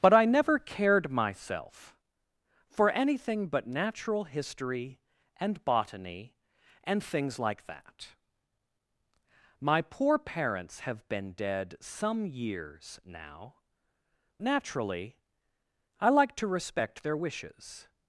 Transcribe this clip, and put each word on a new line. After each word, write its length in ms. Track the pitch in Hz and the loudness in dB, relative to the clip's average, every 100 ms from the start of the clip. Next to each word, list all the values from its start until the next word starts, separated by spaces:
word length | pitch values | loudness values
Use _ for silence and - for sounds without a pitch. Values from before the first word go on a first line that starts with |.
But 120 | 185 | 10
I 120 | 220 | 8
never 320 | 226 269 302 294 | 8 4 4 2
cared 540 | - - 202 202 156 | 0 2 6 6 4
myself 840 | 127 104 95 - 87 62 - - _ _ _ _ _ _ _ _ | 0 0 -2 -6 -8 -8 -18 -20 _ _ _ _ _ _ _ _
for 220 | - 208 | 2 4
anything 580 | - 269 269 - 214 185 | 4 0 0 -2 -4 -2
but 200 | 139 113 | -2 -2
natural 560 | 127 214 - - 208 | -4 -4 -4 -4 -4
history 760 | 175 143 135 - 127 127 127 127 _ _ _ _ | -2 -6 -8 -8 -6 -6 -8 -14 _ _ _ _
and 260 | 202 180 | -4 -2
botany 720 | - 120 104 98 92 87 113 _ _ _ _ _ | 2 2 2 -8 -10 -12 -14 _ _ _ _ _
and 200 | - 202 | -4 -4
things 340 | - 160 139 123 | -2 -2 -2 -2
like 280 | 113 104 | -2 -2
that. 500 | - 78 - _ - _ _ _ _ _ _ _ _ _ _ _ _ _ _ _ | -10 -16 -18 _ -20 _ _ _ _ _ _ _ _ _ _ _ _ _ _ _
My 240 | 143 160 | 2 2
poor 340 | 170 - 277 302 | 0 0 2 2
parents 640 | - 170 135 95 85 - | 0 -2 -2 -2 -6 -10
have 260 | - 110 _ | -8 -8 _
been 260 | 104 98 | -4 -4
dead 420 | 90 101 95 95 - | -6 -2 -2 -4 -10
some 460 | - - 214 226 | -16 -4 -2 -2
years 760 | 202 131 117 92 76 78 - - | -4 -6 -6 -6 -10 -16 -20 -20
now, 520 | 92 87 76 76 113 _ _ _ _ _ _ _ _ _ | -16 -16 -14 -16 -18 _ _ _ _ _ _ _ _ _
naturally 760 | 220 277 - 139 104 87 104 _ _ _ _ _ _ _ _ _ | -4 -2 -2 -4 -4 -4 -8 _ _ _ _ _ _ _ _ _
I 80 | 214 | 4
like 260 | 285 285 - | 6 4 0
to 100 | 214 | -4
respect 560 | 185 - - 113 - | -2 -4 -4 -4 -4
their 140 | 151 151 | -4 -2
wishes. 720 | 170 - 78 - - - - _ | -4 -8 -14 -18 -20 -20 -20 _